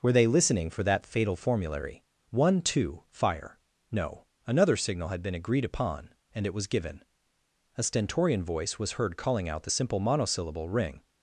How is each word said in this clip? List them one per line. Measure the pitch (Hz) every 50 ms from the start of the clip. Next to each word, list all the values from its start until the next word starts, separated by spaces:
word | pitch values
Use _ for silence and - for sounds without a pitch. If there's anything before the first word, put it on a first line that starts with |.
Were | - 123
they | 120 123 117
listening | 113 123 170 170 - 131 92 80 82
for | - - 98
that | 98 98 98 -
fatal | - - 117 110 101 92
formulary: | - - 127 120 107 90 78 73 71 69 71 - - _ _ _ _ _ _
One | - 117 143 180 190 180
two | - - - 151 107 71 - 85 _ _
fire? | _ - 127 101 85 76 - - - _ _ _ _ _ _ _
No. | 117 104 82 73 - - _ _ _ _ _
Another | - 120 156 196 180 120
signal | - - - 98 98 117 92
had | 98 90
been | 87 101 90
agreed | 85 85 110 120 143 127
upon; | - - - 127 95 76 71 - - _ _ _ _ _
and | 113 101
it | 101 87
was | 107 95
given. | - - 107 82 80 69 - _ _ _ _ _ _ _ _ _ _ _ _ _ _ _
A | - 120
stentorian | - - 120 107 98 - 165 175 175 127 98 87
voice | 85 82 80 82 - - -
was | 107 95 -
heard | - 120 95 87
calling | - - 131 127 107 90
out | 82 78 82 -
the | -
simple | - - 135 117 117 95
monosyllable | 98 113 139 151 120 95 - - 87 80 76 82 80 85
"Ring!" | 98 123 104 76 67 - _ _ _ _